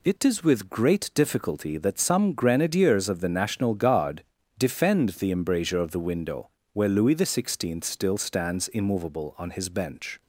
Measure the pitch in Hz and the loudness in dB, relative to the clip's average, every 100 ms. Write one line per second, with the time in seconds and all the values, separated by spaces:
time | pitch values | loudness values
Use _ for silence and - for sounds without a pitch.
0 | 175 202 277 214 160 117 98 - 123 196 | 0 2 0 2 2 2 0 0 2 2
1 | - - 147 - - 76 78 78 98 - | 0 0 0 0 -4 -6 -6 -2 -2 0
2 | - 175 208 156 120 127 160 175 180 101 | 0 2 2 2 2 4 2 4 4 4
3 | 95 90 87 90 101 - 123 101 120 113 | 2 -2 0 0 -2 0 -2 2 2 2
4 | 73 73 _ _ _ - 127 - 175 202 | 0 -6 _ _ _ 0 0 2 2 2
5 | 113 - 98 90 87 87 85 90 85 90 | 0 0 -2 0 0 -2 0 -2 -2 -4
6 | 87 85 80 67 - _ _ 104 104 98 | -4 -4 -6 -8 -12 _ _ -2 2 4
7 | 117 160 190 - - - 87 82 - - | 4 2 0 -2 -4 -4 -4 -4 -8 -2
8 | 95 101 - 95 87 90 - 110 98 98 | -2 -2 -2 -4 -2 -4 -4 -2 -2 -2
9 | 85 78 76 - 87 95 92 95 82 62 | -4 -8 -10 -8 -10 -8 -6 -4 -6 -8
10 | - - | -14 -14